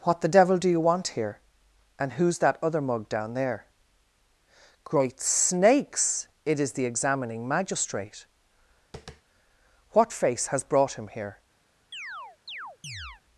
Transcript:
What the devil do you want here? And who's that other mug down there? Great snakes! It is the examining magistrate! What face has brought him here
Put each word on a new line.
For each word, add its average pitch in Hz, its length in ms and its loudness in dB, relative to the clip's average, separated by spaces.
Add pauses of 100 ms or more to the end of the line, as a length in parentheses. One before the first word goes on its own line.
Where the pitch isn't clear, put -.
What 170 180 0
the 170 60 0
devil 185 300 8
do 180 120 2
you 170 100 2
want 170 300 2
here? 107 320 -6 (580)
And 139 140 -4
who's 175 260 0
that 147 240 4
other 160 180 0
mug 120 260 -4
down 113 280 -6
there? 127 320 -4 (1160)
Great 135 360 0
snakes! - 1080 2 (160)
It 151 160 0
is 139 140 -2
the 131 120 -2
examining 120 640 -4
magistrate! 143 800 -6 (1700)
What 220 200 4
face 127 360 -2
has 139 160 -4
brought 139 300 2
him 107 160 -12
here 104 320 -12 (2000)